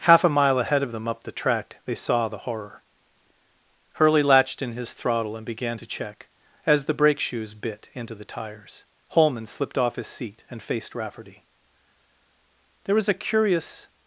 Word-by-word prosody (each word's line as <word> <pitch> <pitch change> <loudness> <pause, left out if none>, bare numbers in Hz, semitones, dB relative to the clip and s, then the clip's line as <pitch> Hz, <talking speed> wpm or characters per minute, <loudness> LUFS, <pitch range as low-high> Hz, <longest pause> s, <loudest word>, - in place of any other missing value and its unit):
Half 170 0 +9
a 175 - +6
mile 140 -3 +4
ahead 140 +3 +2
of 130 -4 -3
them 115 0 -5
up 115 - -5
the - - -9
track - - -1
they - - -3
saw 115 -2 +1
the - - -11
horror. 110 -4 -7 1.1
Hurley 155 -1 +5
latched 135 -1 +5
in 125 -3 -3
his 120 0 -4
throttle 115 -2 -2
and 110 - -11
began 115 0 -4
to 115 0 -13
check. 105 -3 -7 0.4
As 150 -2 +5
the 155 - +1
brake 150 0 +4
shoes 110 -5 -3
bit 105 -1 -8
into 115 -2 -8
the 105 -1 -14
tires, 105 -2 -10 0.3
Holman 140 -9 +3
slipped 140 +6 -3
off 125 -3 +1
his - - -6
seat 115 -3 -5
and 115 - -10
faced 115 -2 -3
Rafferty. - - -9 1.4
There 200 - +2
was 220 -1 +3
a 205 - +5
curious 195 -3 0
120 Hz, 180 wpm, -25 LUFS, 110-150 Hz, 1.4 s, Half